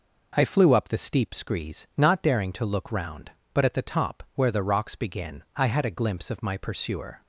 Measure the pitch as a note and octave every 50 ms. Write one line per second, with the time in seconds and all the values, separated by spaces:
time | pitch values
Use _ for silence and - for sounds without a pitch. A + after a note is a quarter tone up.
0 | _ _ _ _ _ _ - - C#3 - - G3 F#3+ D#3+ B2 G#2+ - - - -
1 | - - - C#3 A#2+ _ - - - - A2 F2 D#2 D#2 D#2 - - _ _ -
2 | C#3+ D#3+ F#3+ F3+ - D#3 C3 A2 G2 F#2 - - A#2+ G#2 G2+ F#2+ - - A2+ G2
3 | F2 E2 D#2 D2+ D#2 - _ _ _ _ _ D3 - E3 - F3+ - - - E3+
4 | C3 D#2+ - _ - _ _ - C3 B2 G#2 G#2+ F#2+ G2+ G2+ G#2 G#2+ - - -
5 | B2 F#2+ - G2+ F2 D#2 C#2+ D2 - _ _ - C3 A#2+ G#2+ D3+ C#3+ A#2 F2 -
6 | A#2 A2 G2 F2+ - - A2+ - - G2+ F#2+ F#2+ - - G2+ - - - G#2 D#2
7 | A#1 - - - _